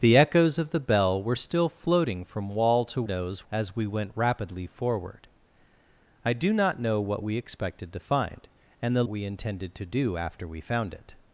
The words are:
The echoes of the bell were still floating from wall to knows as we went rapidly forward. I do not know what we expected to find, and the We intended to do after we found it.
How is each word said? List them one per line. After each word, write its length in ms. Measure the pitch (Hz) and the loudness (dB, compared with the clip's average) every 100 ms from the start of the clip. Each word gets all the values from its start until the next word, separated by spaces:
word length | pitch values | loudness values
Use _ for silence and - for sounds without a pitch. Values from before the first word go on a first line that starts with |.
The 160 | 120 123 | 8 8
echoes 400 | 151 170 165 151 | 8 6 4 2
of 140 | 156 | -2
the 80 | 160 | -4
bell 420 | 131 107 95 95 | 2 4 4 2
were 140 | 104 | -2
still 340 | 123 - 170 170 | -4 -2 0 0
floating 560 | - - 175 151 90 | -2 0 2 2 -4
from 300 | - 110 101 | -6 -8 -4
wall 300 | 104 113 120 | 2 4 4
to 180 | 117 - 110 | 2 -4 -2
knows 400 | 92 90 98 - | -2 -4 -6 -6
as 240 | 107 101 | -4 -4
we 100 | 117 | -2
went 260 | 107 107 101 | -2 -2 -4
rapidly 500 | 110 117 123 92 90 | 0 0 0 -6 -8
forward. 640 | 90 - 123 110 87 - - _ _ _ _ _ _ _ _ _ | -10 -4 -4 -2 -6 -14 -20 _ _ _ _ _ _ _ _ _
I 80 | 120 | -4
do 180 | 120 180 | 0 0
not 280 | 220 190 - | 2 0 0
know 200 | 117 107 | 0 0
what 240 | 101 101 | 0 -2
we 140 | 107 | -2
expected 560 | 110 - - 92 - 87 | -4 -6 -6 -6 -6 -10
to 80 | 87 | -10
find, 480 | - 143 107 - - _ _ _ | -2 -2 -2 -8 -20 _ _ _
and 140 | 120 | 0
the 80 | 123 120 | 0 0
We 160 | 104 | -2
intended 520 | 101 98 113 95 92 | -6 -6 -6 -6 -8
to 100 | - | -8
do 320 | 92 120 127 87 | -6 -2 -2 -2
after 300 | 85 - 85 | -6 -6 -10
we 120 | 80 | -10
found 360 | - 117 104 | -4 -4 -4
it. 200 | - - - _ | -10 -18 -20 _